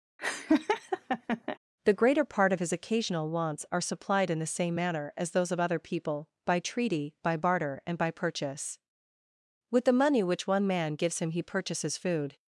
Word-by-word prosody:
The 210 - +8
greater 270 +9 +5
part 195 -5 +3
of 185 - +1
his 175 -1 -1
occasional 180 -4 -1
wants 160 -2 -2
are 175 - 0
supplied 190 +2 +1
in 165 -1 0
the 160 - -3
same 170 +1 -1
manner 170 -4 -2
as 175 -1 -3
those 180 -1 +1
of 175 - 0
other 175 -1 +2
people, 160 -2 -5
by 180 -1 +3
treaty, 170 - -2
by 165 -1 +1
barter, 160 -5 0
and 170 0 -4
by 165 -1 +2
purchase. 150 -4 -4 0.9
With 245 0 +4
the 260 - +6
money 265 -2 +5
which 180 0 -1
one 195 +1 +3
man 170 -5 0
gives 170 +2 0
him 170 -2 -2
he 170 +1 -2
purchases 170 -5 -3
food. 150 -6 -2
175 Hz, 170 wpm, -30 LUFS, 160-190 Hz, 0.9 s, The